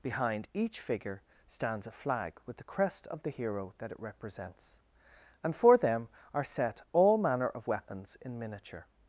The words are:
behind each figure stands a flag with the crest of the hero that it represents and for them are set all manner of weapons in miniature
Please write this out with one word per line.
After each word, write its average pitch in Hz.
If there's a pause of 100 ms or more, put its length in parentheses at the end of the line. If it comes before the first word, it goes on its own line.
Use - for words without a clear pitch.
behind 117
each 220
figure 98 (220)
stands 113
a 110
flag 117
with 120
the -
crest -
of -
the 165
hero 101
that 113
it -
represents 101 (640)
and 160
for 240
them 117 (240)
are 143
set 120 (100)
all 202
manner 131
of -
weapons 98
in 123
miniature 104 (220)